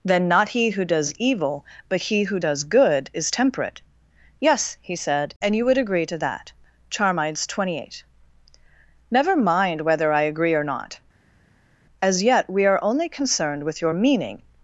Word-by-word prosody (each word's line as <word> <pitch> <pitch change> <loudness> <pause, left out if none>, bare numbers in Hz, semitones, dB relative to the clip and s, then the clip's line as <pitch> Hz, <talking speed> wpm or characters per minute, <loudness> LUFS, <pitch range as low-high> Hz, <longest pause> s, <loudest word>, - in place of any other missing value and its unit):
Then 180 -2 +2
not 210 +5 +4
he 230 -2 +1
who 195 -2 -2
does 155 -4 0
evil, 185 - -1 0.2
but 185 -2 -1
he 205 +3 +1
who 195 -1 -3
does 150 -5 -1
good» 145 - +3
is 160 -2 -2
temperate? 260 +2 -1 0.6
Yes, 290 -4 +2
he 180 - -8
said; 145 -3 -3
and 205 +1 +1
you 235 - 0
would 260 +1 +4
agree 190 -11 0
to 170 - -6
that. - - -6 0.4
CHARMIDES 160 -7 -1
twenty 185 -7 -3
eight - - -13 1.1
Never 275 +11 +3
mind 180 - +2
whether 155 -1 +1
I 150 0 +2
agree 165 +2 0
or 150 -1 +1
not; 140 - -7 1.0
as 190 0 +2
yet 250 -3 +3
we 195 +2 +1
are 195 -2 +4
only 290 +11 0
concerned 160 - -1
with 160 +1 -6
your 160 -1 +1
meaning. 245 - 0
185 Hz, 170 wpm, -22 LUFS, 155-225 Hz, 1.1 s, not